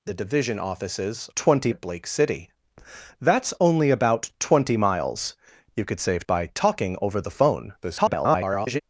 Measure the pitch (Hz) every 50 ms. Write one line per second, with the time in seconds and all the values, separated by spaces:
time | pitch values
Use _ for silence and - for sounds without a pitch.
0 | _ - 190 87 104 95 139 147 131 120 110 98 90 95 90 - - 92 - -
1 | 95 101 117 - - - _ - - 165 147 135 - 120 110 - - 90 87 87
2 | - - - - 147 - 92 67 85 _ _ _ _ _ _ - - - - -
3 | - - - _ 123 151 190 247 - - - - 180 170 165 160 151 139 131 107
4 | 123 117 113 117 - - _ _ - - 165 143 135 - 117 107 104 98 92 85
5 | 71 64 60 - - - - _ _ - - _ _ _ _ - 101 - 107 -
6 | - - 90 85 - - 92 87 85 82 _ - - 208 208 - 110 92 92 -
7 | - 101 98 104 - - - - 135 151 104 64 57 - - _ - 90 85 -
8 | - - - 80 69 123 160 - - 95 101 98 - - 117 147 _